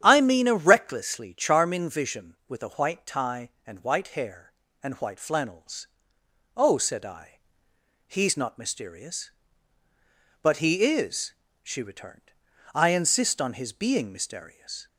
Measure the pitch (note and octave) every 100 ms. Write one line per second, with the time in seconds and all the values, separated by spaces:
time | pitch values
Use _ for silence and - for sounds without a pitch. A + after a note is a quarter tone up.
0 | G3+ C#4+ C4 C4 B3 G#3+ D#3 G3+ - B2
1 | - - G#2 - - D#3 E3+ F3+ E3+ D3+
2 | C3+ A#2 E2+ - _ B2+ A2 - D3 F3
3 | - C#3 B2 B2 A#2+ _ - G2 A#2+ D#3+
4 | F#3+ - A2+ F2+ - _ _ _ C#3+ C3
5 | A2 G2 - D#3 A#2+ F2 - - - _
6 | _ _ _ _ _ - C#4+ C#3+ - A2+
7 | G2+ E2+ D#2+ _ _ _ _ _ _ _
8 | _ F#3+ G3 D3+ B2 - G#2+ - G2+ E2+
9 | C#3 - - _ _ _ _ _ _ _
10 | _ _ _ _ D#3 C#3+ D#3+ F3+ A#3+ D#4
11 | G2 - - _ _ _ - - G#2 -
12 | F#2 - _ _ _ _ - D3 E3+ F3
13 | E3 - D3+ - B2+ A#2+ A#2+ - A3 C4
14 | G#2+ F#2+ - F#2+ E2 _ - - -